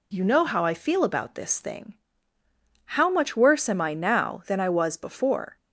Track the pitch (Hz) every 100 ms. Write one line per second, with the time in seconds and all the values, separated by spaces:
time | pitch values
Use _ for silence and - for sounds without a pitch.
0 | _ 190 185 285 330 208 170 165 - 370
1 | 285 135 113 - - - - - - -
2 | _ _ _ _ _ _ _ _ - -
3 | 349 370 285 226 254 294 - 185 160 156
4 | 175 226 57 - - 190 185 175 165 -
5 | - - 269 233 - - _